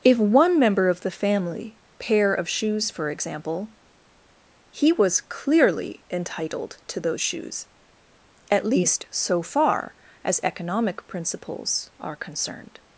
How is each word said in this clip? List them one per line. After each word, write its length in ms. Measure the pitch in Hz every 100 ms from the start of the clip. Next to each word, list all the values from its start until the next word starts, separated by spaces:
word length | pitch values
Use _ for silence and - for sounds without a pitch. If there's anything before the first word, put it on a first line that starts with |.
If 160 | 254 240
one 420 | 208 240 349 349
member 300 | 233 190 185
of 120 | 180
the 100 | 185
family 680 | - 202 202 175 - 220 - _ _
pair 340 | - 214 202
of 160 | 190 170
shoes, 400 | - 214 214 208
for 220 | - 151
example, 580 | 156 160 160 156 165 220 - _ _ _ _ _ _ _ _ _
he 200 | - 302
was 300 | 339 190 -
clearly 840 | _ - - 320 233 151 87 - _
entitled 680 | 180 175 - 160 - - - -
to 120 | 190
those 220 | 165 170
shoes, 460 | - - - - - _ _ _ _ _ _ _ -
at 160 | 202
least 400 | 226 202 175 - -
so 320 | - - 175
far 520 | 170 - 294 - - - - -
as 160 | - 175
economic 640 | - - 170 202 220 - -
principles 840 | 180 170 - - - - - - -
are 160 | -
concerned. 640 | 151 - - - - - - _